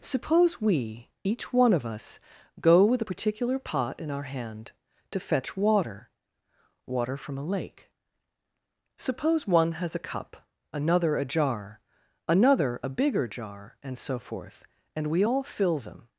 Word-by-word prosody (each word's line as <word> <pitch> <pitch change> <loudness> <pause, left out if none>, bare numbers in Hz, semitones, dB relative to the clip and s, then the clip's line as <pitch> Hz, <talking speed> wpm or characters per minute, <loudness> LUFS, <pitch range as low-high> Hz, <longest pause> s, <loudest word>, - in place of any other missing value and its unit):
Suppose 330 +6 +3
we 125 - -1
each 215 +5 -3
one 250 -3 +6
of 155 -9 +1
us 110 -1 -8 0.4
go 170 +3 +8
with 235 +3 +3
a 215 -4 -4
particular 215 +7 -1
pot 130 - -3
in 155 -3 -6
our 140 0 -4
hand 115 -5 -8 0.4
to 195 - -2
fetch 155 -2 -2
water 195 - +1 0.8
water 130 +1 -2
from 140 0 -8
a 140 - -6
lake. 195 +4 -6 1.1
Suppose 300 +3 0
one 165 -3 +4
has 170 0 -5
a - - -5
cup, - - -9 0.3
another 160 +1 +2
a 140 - 0
jar, 120 -8 -2 0.5
another 170 - +4
a 130 - -4
bigger 140 - +1
jar, 105 -2 -11
and 130 -2 -8
so 130 -3 -4
forth, - - -11 0.3
and 155 -1 -3
we 175 +6 +3
all 255 +5 +2
fill 185 - 0
them. 115 0 -15
160 Hz, 150 wpm, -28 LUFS, 130-215 Hz, 1.1 s, go